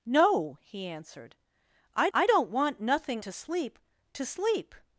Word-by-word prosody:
"'No,' 245 Hz, -, +4 dB
he 195 Hz, -3 st, -10 dB
answered. 160 Hz, -2 st, -13 dB, 0.6 s
'I 345 Hz, -, +4 dB
I -, -, +5 dB
don't 385 Hz, -, +5 dB
want 275 Hz, -1 st, 0 dB
nothing 260 Hz, 0 st, 0 dB
to 200 Hz, -2 st, -10 dB
sleep, 320 Hz, -, -5 dB, 0.4 s
to 270 Hz, -, -5 dB
sleep!' 420 Hz, -, -2 dB
265 Hz, 145 wpm, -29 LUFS, 205-335 Hz, 0.6 s, I